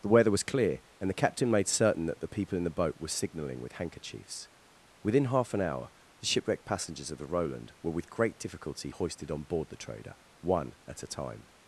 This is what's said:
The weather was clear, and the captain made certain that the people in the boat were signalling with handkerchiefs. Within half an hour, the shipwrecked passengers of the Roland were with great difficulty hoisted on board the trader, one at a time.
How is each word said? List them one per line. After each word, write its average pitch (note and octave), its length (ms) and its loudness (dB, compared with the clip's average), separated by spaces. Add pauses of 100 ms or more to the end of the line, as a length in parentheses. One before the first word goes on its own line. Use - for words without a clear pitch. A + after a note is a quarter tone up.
The G#2 80 -2
weather A2 220 10
was G2+ 100 4
clear, G2+ 400 2 (180)
and F#2+ 100 0
the F#2 120 0
captain - 300 2
made G#2 160 4
certain F#2 400 4
that - 140 -4
the - 60 -6
people G2 300 -2
in F2 60 0
the E2+ 160 -2
boat E2 180 2
were D#2+ 100 -8
signalling D2 540 -4
with B1 120 -10
handkerchiefs. - 760 -10 (540)
Within B2+ 220 4
half B2+ 280 2
an G2+ 80 2
hour, C#2 300 -2 (280)
the - 60 -12
shipwrecked - 400 0
passengers D#2 460 -4
of C#2+ 80 -10
the D2 80 -8
Roland C2+ 460 -2 (100)
were E2 80 -2
with E2 180 -4
great - 300 -2
difficulty - 500 -8
hoisted D#2 440 -6
on D2+ 120 -4
board D#2 280 -4
the - 60 -12
trader, - 380 -12 (260)
one E2 360 0 (100)
at - 160 -12
a - 60 -12
time. A#1 400 -8 (180)